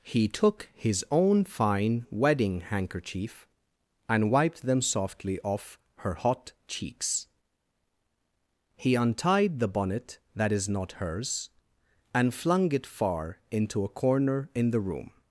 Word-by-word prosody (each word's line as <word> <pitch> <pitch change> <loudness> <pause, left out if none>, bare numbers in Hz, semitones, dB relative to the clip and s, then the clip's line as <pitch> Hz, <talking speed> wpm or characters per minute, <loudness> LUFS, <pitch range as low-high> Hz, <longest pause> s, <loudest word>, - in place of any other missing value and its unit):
He 110 -3 +1
took 210 - +2
his 105 -5 0
own 195 +6 +5
fine 110 - +1
wedding 110 -7 +2
handkerchief 95 +2 -6 0.6
and 110 -1 +3
wiped 160 +4 +3
them 130 0 +2
softly 95 -6 -1
off 100 0 -5 0.2
her - - -4
hot - - -1
cheeks. - - -2 1.5
He 130 -1 +2
untied 165 - +3
the 115 - +2
bonnet 100 +4 -3 0.2
that 110 -1 +1
is 100 -2 +1
not 100 -3 -4
hers, - - -4 0.6
and 125 -1 +3
flung 175 +6 +2
it 135 -2 0
far 85 -4 -3
into 110 -2 -1
a 100 - -4
corner 135 +3 +1
in 120 -1 +2
the 115 - +2
room. 95 -4 -6
115 Hz, 130 wpm, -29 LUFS, 100-135 Hz, 1.5 s, own